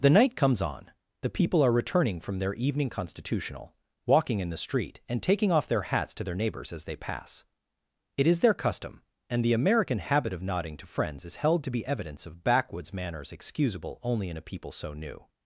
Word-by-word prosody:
The 140 Hz, -, +8 dB
night 235 Hz, -, +7 dB
comes 130 Hz, -9 st, +3 dB
on. -, -, -6 dB, 0.3 s
The -, -, -1 dB
people 170 Hz, -2 st, +3 dB
are 130 Hz, -3 st, +6 dB
returning 120 Hz, -, +2 dB
from 95 Hz, +2 st, -5 dB
their 95 Hz, +1 st, -1 dB
evening 140 Hz, +3 st, 0 dB
constitutional, 90 Hz, -6 st, -5 dB, 0.3 s
walking 105 Hz, -, +5 dB
in 90 Hz, -2 st, -3 dB
the 85 Hz, -, -5 dB
street -, -, -2 dB
and 120 Hz, 0 st, -2 dB
taking 200 Hz, +1 st, +3 dB
off 155 Hz, -3 st, +4 dB
their -, -, -1 dB
hats -, -, 0 dB
to -, -, -4 dB
their 95 Hz, -3 st, -4 dB
neighbors 105 Hz, -1 st, -3 dB
as 80 Hz, -1 st, -7 dB
they -, -, -6 dB
pass. -, -, -7 dB, 0.7 s
It 135 Hz, -, +4 dB
is 170 Hz, +1 st, +6 dB
their 220 Hz, +2 st, +6 dB
custom, -, -, -2 dB, 0.3 s
and 120 Hz, -1 st, +1 dB
the 120 Hz, -, +5 dB
American 140 Hz, -, +3 dB
habit 140 Hz, -, +1 dB
of 90 Hz, -, -7 dB
nodding 90 Hz, -4 st, -3 dB
to -, -, -15 dB
friends 70 Hz, -3 st, -3 dB
is 85 Hz, -, -6 dB
held 160 Hz, +1 st, +4 dB
to 135 Hz, -, -3 dB
be 120 Hz, -2 st, -2 dB
evidence 95 Hz, -, -4 dB
of 85 Hz, 0 st, -15 dB
backwoods' -, -, +1 dB
manners 85 Hz, -6 st, -6 dB
excusable 125 Hz, -11 st, -3 dB
only 120 Hz, -6 st, -1 dB
in 85 Hz, -, -7 dB
a -, -, -12 dB
people -, -, -9 dB
so 75 Hz, -, -5 dB
new. 75 Hz, 0 st, -11 dB
115 Hz, 210 wpm, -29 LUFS, 90-145 Hz, 0.7 s, The